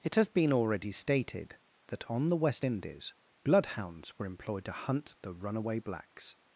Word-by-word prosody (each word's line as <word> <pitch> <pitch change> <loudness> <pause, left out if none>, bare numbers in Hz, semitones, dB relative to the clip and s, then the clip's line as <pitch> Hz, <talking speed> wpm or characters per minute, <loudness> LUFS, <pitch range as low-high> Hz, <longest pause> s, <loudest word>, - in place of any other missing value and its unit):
It - - -1
has 220 -2 +7
been 160 -5 +5
already 110 -5 +3
stated, 135 +5 0 0.3
that - - -8
on 125 +8 +2
the 175 - +5
West 155 -5 +3
Indies 115 -8 -2 0.3
bloodhounds 85 -4 +2
were 100 - -4
employed 95 +1 -6
to - - -5
hunt 140 +3 -3
the 90 -3 -8
runaway 110 +4 -3
blacks. 100 -8 -8
110 Hz, 165 wpm, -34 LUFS, 100-140 Hz, 0.3 s, has